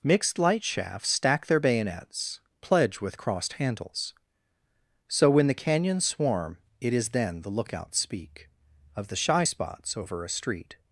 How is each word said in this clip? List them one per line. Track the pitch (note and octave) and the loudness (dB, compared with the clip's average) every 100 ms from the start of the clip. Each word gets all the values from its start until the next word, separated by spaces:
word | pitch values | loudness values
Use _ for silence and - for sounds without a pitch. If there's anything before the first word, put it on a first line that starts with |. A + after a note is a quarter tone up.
Mixed | C#3 G3 - - | 4 4 2 2
light | F3 G#3+ | 2 2
shafts | - - F#2 F#2+ - | -2 -4 -6 -6 -2
stack | - C3+ D3 | 2 4 2
their | - D#3+ | 2 2
bayonets, | C#3+ A#2 G#2 E2+ - - - - _ _ | 4 2 0 -6 -12 -10 -10 -10 _ _
pledge | - F3+ B2 - | 2 4 4 0
with | G2 - | -8 -4
crossed | - F#2 - | -4 -4 -6
handles. | - C#3 A2 - - - _ _ _ _ _ _ _ _ _ _ | -4 -4 -4 -8 -10 -12 _ _ _ _ _ _ _ _ _ _
So, | - C#3+ | 4 6
when | C#3+ C#3+ | 6 4
the | |
canyons | C3 - D#3 F#3 F#3 - | 0 0 0 0 -2 -4
swarm, | - D3 F#2+ D#2+ E2+ _ _ | 0 0 0 -4 -10 _ _
it | A#2+ | 0
is | A#2+ A2+ | 0 0
then | B2 G#2+ E2+ | -2 -2 -4
the | F#2 | -6
lookouts | G#2 A2 E2+ E2+ - | -6 -4 -8 -6 -6
speak | - G2 D#2 - - _ _ _ _ - | -4 -8 -10 -20 -20 _ _ _ _ -10
Of | G2+ | -8
the | F#2 | -2
shy | - E3 | 2 2
spots | E3+ - E2+ - - A2 | 2 -2 -6 -6 -10 -8
over | F#2 F2 | -6 -6
a | E2+ | -6
street | - - F2 - - _ | -6 -4 -4 -8 -20 _